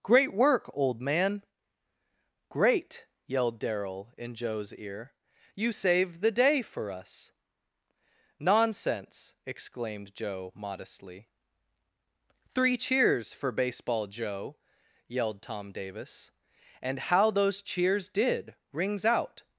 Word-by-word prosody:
"Great 255 Hz, +5 st, +6 dB
work, 255 Hz, +3 st, +4 dB
old 130 Hz, -4 st, 0 dB
man! 185 Hz, +9 st, +1 dB, 1.1 s
Great!" 395 Hz, -8 st, +2 dB, 0.2 s
yelled 120 Hz, -4 st, 0 dB
Darrell 100 Hz, 0 st, -4 dB
in 120 Hz, 0 st, -8 dB
Joe's 110 Hz, -2 st, -4 dB
ear. 105 Hz, +5 st, -10 dB, 0.4 s
"You 230 Hz, +3 st, 0 dB
saved 180 Hz, -3 st, +3 dB
the 225 Hz, +1 st, +4 dB
day 260 Hz, +5 st, +5 dB
for 105 Hz, -, -7 dB
us." 95 Hz, 0 st, -4 dB, 1.1 s
"Nonsense!" 205 Hz, -, +2 dB
exclaimed 105 Hz, -4 st, -5 dB
Joe 95 Hz, -4 st, -6 dB
modestly. 100 Hz, 0 st, -8 dB, 1.3 s
"Three 255 Hz, -1 st, +4 dB
cheers 255 Hz, -, +3 dB
for 135 Hz, -2 st, -3 dB
Baseball 120 Hz, -2 st, -1 dB
Joe!" 100 Hz, -1 st, -6 dB, 0.5 s
yelled 115 Hz, -4 st, -2 dB
Tom 100 Hz, -2 st, -8 dB
Davis, 95 Hz, -1 st, -8 dB, 0.5 s
and 135 Hz, +1 st, -3 dB
how 200 Hz, +5 st, +5 dB
those 200 Hz, -1 st, +2 dB
cheers 185 Hz, +1 st, +1 dB
did 215 Hz, +5 st, 0 dB, 0.2 s
rings 195 Hz, +7 st, -1 dB
out. 235 Hz, -, +1 dB
130 Hz, 105 wpm, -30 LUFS, -, 1.3 s, Great